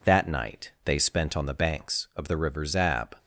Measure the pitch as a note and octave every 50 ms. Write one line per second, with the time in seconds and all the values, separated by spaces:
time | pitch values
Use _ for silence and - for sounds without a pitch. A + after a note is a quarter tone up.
0 | - F#2 F#2+ G2 - E2+ D#2 C2 A1 A1 - _ - - _ _ _ - C#2+ D2
1 | - - - E2+ D#2+ D2 - D#2+ C#2+ C#2 C#2 - E2+ D#2+ D#2 - - - - -
2 | - _ _ - D2+ C#2+ F2 D#2 D#2+ D#2 C2+ D2+ D2+ D2 D#2+ F#2 F2+ E2+ C#2 A#1
3 | A1 - - - _